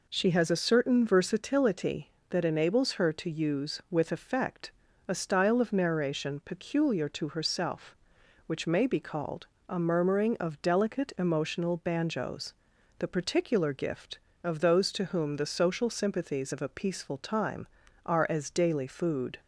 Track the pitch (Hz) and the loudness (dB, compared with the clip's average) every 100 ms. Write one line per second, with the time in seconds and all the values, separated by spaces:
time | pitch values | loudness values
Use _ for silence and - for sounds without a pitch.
0 | _ - 196 175 165 170 - 233 - 247 | _ 0 2 4 4 0 4 4 4 2
1 | 226 190 180 220 - 277 254 180 139 147 | 6 4 4 -4 0 2 2 0 -4 -4
2 | - _ _ 180 165 156 165 233 269 - | -10 _ _ -2 0 2 2 2 0 2
3 | 170 156 175 151 151 143 147 - _ 170 | 0 0 -6 -2 0 0 -4 -8 _ 0
4 | 160 170 - 262 226 _ - _ _ _ | 2 -2 -4 -2 -2 _ -18 _ _ _
5 | - 180 - 190 196 240 233 196 175 160 | -6 -6 0 2 4 2 2 2 2 0
6 | 139 143 143 143 - 180 - 285 302 196 | -2 -4 -6 -6 -8 -12 -4 0 2 2
7 | 147 - 151 160 156 - 160 - - _ | -2 -4 -6 -4 -4 -2 -4 -6 -12 _
8 | _ _ _ _ - 160 - 175 254 156 | _ _ _ _ -8 -4 0 2 2 0
9 | - 156 - 180 - _ - 175 170 170 | -2 -6 -6 -8 -14 _ -6 -2 2 4
10 | 180 196 220 233 165 147 175 180 220 - | 4 2 0 0 -4 -2 2 2 2 -2
11 | 277 - 180 156 156 - 170 175 175 165 | -6 -2 0 2 0 -2 -2 -2 -2 -2
12 | 165 135 - - - _ _ _ _ _ | -2 -4 -6 -8 -12 _ _ _ _ _
13 | 165 180 - 339 - 214 151 135 - - | -4 -2 0 -2 0 0 0 -2 -6 -6
14 | - - _ _ 175 156 170 175 202 - | -12 -20 _ _ -6 2 4 4 2 -2
15 | 185 180 147 147 147 - 180 - 240 - | -2 -2 -2 -2 -4 2 0 2 -4 0
16 | 202 196 - 139 135 139 139 - 196 180 | -2 -2 -4 -4 -4 -4 -6 -4 -4 -4
17 | - 139 - 220 175 - - _ - _ | -8 -10 -4 -2 -2 -4 -12 _ -20 _
18 | - 165 - 160 139 - 170 151 131 - | 0 2 2 0 -2 2 2 2 -4 -2
19 | 175 143 120 - | -2 0 -4 -8